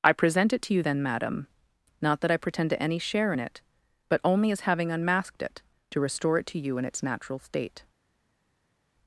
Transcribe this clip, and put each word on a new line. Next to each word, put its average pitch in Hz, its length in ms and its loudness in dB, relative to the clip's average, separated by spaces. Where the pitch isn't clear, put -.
I 156 100 6
present 175 380 4
it 254 120 -2
to - 100 -2
you 185 80 2
then, 143 220 0
Madam, 120 460 -4
not 151 220 2
that 170 100 2
I 165 60 2
pretend 165 320 -2
to - 120 0
any 165 160 0
share 208 360 -2
in 160 100 -2
it, - 240 -8
but 160 160 2
only 202 260 4
as 202 120 -2
having 170 280 0
unmasked 175 520 0
it - 200 -8
to 147 100 -2
restore 160 380 0
it - 100 -2
to - 100 -8
you 139 200 -2
in 127 60 -2
its - 180 -6
natural 131 360 -4
state. - 460 -8